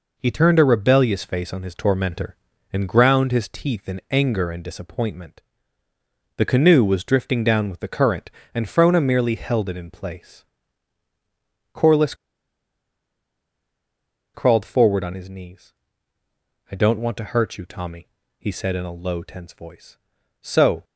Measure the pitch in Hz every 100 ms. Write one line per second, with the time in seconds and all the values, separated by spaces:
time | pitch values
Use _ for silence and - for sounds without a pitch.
0 | _ _ 123 - 170 165 139 113 101 135
1 | 123 98 - 90 87 95 92 - 104 95
2 | 95 85 92 _ _ _ _ 98 98 117
3 | 127 135 131 120 - - 147 110 - 95
4 | _ 135 139 101 87 85 82 - - -
5 | 113 82 80 _ _ _ _ _ _ _
6 | _ _ _ - 110 127 160 160 101 95
7 | - 131 - 123 113 110 104 87 95 -
8 | 131 90 - - _ 117 110 - 170 175
9 | 135 127 120 113 - 117 95 90 85 -
10 | 92 82 _ - _ _ _ _ _ _
11 | _ _ _ _ _ _ _ - 160 151
12 | 151 - _ _ _ _ _ _ _ _
13 | _ _ _ _ _ _ _ _ _ _
14 | _ _ _ - 131 113 - 131 113 98
15 | 90 92 92 95 90 87 _ _ _ _
16 | _ _ _ _ _ _ _ 95 104 107
17 | 117 113 107 120 110 - 87 - 87 85
18 | - _ _ _ 104 - 95 92 90 87
19 | 90 87 82 92 85 - 82 82 - _
20 | _ _ _ _ - - 131 85 _